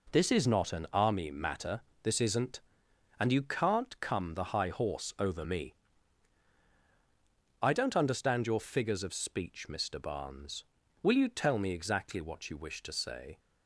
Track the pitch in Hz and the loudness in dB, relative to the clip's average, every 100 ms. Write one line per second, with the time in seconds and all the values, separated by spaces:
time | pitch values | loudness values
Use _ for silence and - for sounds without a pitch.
0 | - 151 185 233 123 104 85 82 82 98 | 4 4 6 4 6 4 2 -4 0 4
1 | 107 98 78 71 78 71 87 101 - _ | 4 4 -2 -4 -4 -4 -6 -6 -8 _
2 | - - 117 110 123 - _ _ _ _ | -2 2 2 2 -2 -6 _ _ _ _
3 | _ _ 120 135 139 - 170 220 262 - | _ _ 2 2 0 0 2 2 -2 -10
4 | - 107 87 82 90 107 90 - 113 76 | -2 -2 -2 -4 -2 0 0 0 -2 -2
5 | - - 98 82 78 90 71 _ _ _ | -8 -2 -2 -2 -2 -4 -4 _ _ _
6 | _ _ _ _ _ _ _ _ _ _ | _ _ _ _ _ _ _ _ _ _
7 | _ _ _ _ _ _ 120 156 262 185 | _ _ _ _ _ _ 2 4 2 2
8 | 143 123 135 120 113 110 - 139 113 98 | 2 2 0 0 2 0 0 -2 0 -2
9 | 95 - - - 87 - - 73 - 71 | -4 -6 -6 -4 -6 -10 -10 -6 -6 -6
10 | 71 71 69 67 71 - - _ _ _ | -6 -6 -8 -10 -12 -12 -14 _ _ _
11 | 185 254 254 - 151 117 98 87 90 101 | 2 4 2 2 2 2 0 -2 0 -2
12 | - 95 80 76 - 76 76 - - - | -2 -8 -6 -10 -10 -10 -8 -10 -8 -8
13 | - 62 67 - _ _ | -8 -10 -12 -16 _ _